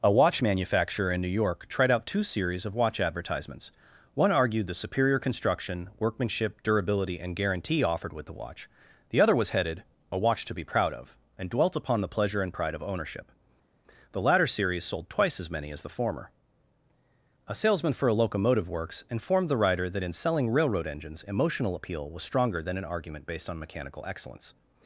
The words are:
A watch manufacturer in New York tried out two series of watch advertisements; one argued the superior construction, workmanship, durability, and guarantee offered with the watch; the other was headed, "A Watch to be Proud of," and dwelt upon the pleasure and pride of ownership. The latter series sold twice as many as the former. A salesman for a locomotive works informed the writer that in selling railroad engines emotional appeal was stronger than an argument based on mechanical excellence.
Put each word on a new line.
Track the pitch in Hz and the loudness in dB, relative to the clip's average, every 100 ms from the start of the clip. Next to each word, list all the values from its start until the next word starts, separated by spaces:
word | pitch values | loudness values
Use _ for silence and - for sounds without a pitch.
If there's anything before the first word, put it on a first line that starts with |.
A | 104 | 6
watch | 107 160 - | 8 6 4
manufacturer | 113 92 90 95 87 - 92 | 2 2 2 0 0 0 0
in | 90 | 0
New | 90 | 0
York | 98 101 85 - | 0 0 -2 -6
tried | - 131 | 2 4
out | 117 - | 4 0
two | 202 | -2
series | 208 - 90 90 | 0 0 0 -2
of | 104 | -4
watch | 104 117 - | 0 0 2
advertisements; | 87 87 85 71 69 64 - _ _ - _ | -2 -2 -6 -6 -6 -10 -12 _ _ -20 _
one | - 196 | 0 2
argued | 160 127 110 92 | 4 2 0 -2
the | |
superior | - - - 135 135 | -4 -4 0 2 2
construction, | 131 110 107 90 - 90 92 - | 0 0 0 0 -4 -6 -8 -2
workmanship, | 107 - 120 - 110 - | -2 0 -4 0 -2 -2
durability, | - 107 92 101 95 85 | 2 2 2 0 0 -4
and | 90 90 | -6 -2
guarantee | 98 92 - 160 | 0 0 0 0
offered | 107 85 - | 2 0 -4
with | 80 73 | -10 -12
the | |
watch; | 85 58 - - _ - _ _ | -12 -12 -12 -18 _ -20 _ _
the | 120 | 4
other | 220 147 | 6 4
was | 107 | 4
headed, | 104 85 80 - _ _ | 2 0 -4 -10 _ _
"A | 95 | 0
Watch | 113 113 | 2 2
to | - | -4
be | 85 | -8
Proud | 78 113 87 | -2 2 2
of," | 62 64 - _ - | -2 -14 -20 _ -10
and | 92 | -4
dwelt | 117 180 | 0 2
upon | 165 - 117 | 0 0 0
the | 90 | 0
pleasure | - 104 104 | 0 0 0
and | 92 | -2
pride | - 80 78 | -2 -4 -4
of | |
ownership. | 85 92 78 - - _ _ _ _ _ _ - _ | -6 -6 -6 -10 -14 _ _ _ _ _ _ -20 _
The | 98 | 0
latter | 110 185 156 | 4 4 2
series | - 95 87 | 2 0 0
sold | - 90 - | -2 -4 -4
twice | - 196 - | 0 2 2
as | 82 | -4
many | 80 73 | -6 -6
as | 71 | -8
the | - - | -10 -4
former. | 117 73 - _ _ _ _ _ _ _ _ _ _ _ - | -4 -4 -10 _ _ _ _ _ _ _ _ _ _ _ -4
A | |
salesman | - 220 190 165 | 2 4 4 2
for | - 127 | 2 2
a | |
locomotive | 107 113 101 107 120 90 | 4 2 2 4 2 0
works | 85 85 - - | -4 -4 -8 -6
informed | 117 - 190 175 | -8 0 0 2
the | 131 | 2
writer | 98 90 90 | 4 4 0
that | 98 | -2
in | 90 | -2
selling | 85 165 165 120 | 0 0 2 2
railroad | 127 151 95 78 | 2 2 0 -2
engines | 76 78 80 | -8 -10 -10
emotional | 101 101 160 - 107 | -4 0 0 0 -2
appeal | 87 - 82 73 | -4 -6 -6 -6
was | 82 | -8
stronger | - 131 123 85 | -4 0 0 0
than | 80 92 | -2 -4
an | |
argument | 85 85 80 76 | -4 -6 -6 -10
based | 71 82 - | -8 -6 -6
on | 82 | -8
mechanical | 78 82 69 71 | -8 -10 -10 -10
excellence. | 90 92 - - - - _ _ | -8 -6 -6 -8 -12 -14 _ _